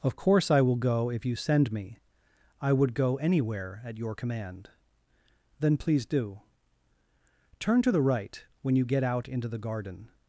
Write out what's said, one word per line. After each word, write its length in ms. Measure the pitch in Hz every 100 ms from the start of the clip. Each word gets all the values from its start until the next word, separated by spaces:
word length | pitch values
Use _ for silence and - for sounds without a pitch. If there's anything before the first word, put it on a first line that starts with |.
'Of 140 | 135
course 340 | - - 196 -
I 100 | 143
will 160 | 127 123
go 320 | 123 117 120
if 160 | 120
you 100 | 123
send 380 | 117 - 147 131
me. 260 | 107 98 110 _ _ _ _ _ _
I 120 | 139
would 220 | 135 135
go 220 | 117 131 135
anywhere 640 | 156 180 113 104 92 98
at 120 | 120 110
your 180 | 113
command.' 560 | - 120 117 95 92 101 _ _ _ _ _ _ _ _ _
'Then 180 | 151 147
please 280 | - 147
do. 360 | 113 147 107 98 _ _ _ _ _ _ _ _ _ _ _ _
Turn 220 | - 247
to 80 | 254
the 120 | 185
right 420 | 135 120 98 - - _
when 140 | 135
you 100 | 131
get 180 | 120 135
out 260 | 127 123 120
into 180 | 127 117
the 100 | 113
garden. 520 | 113 110 95 90 110 _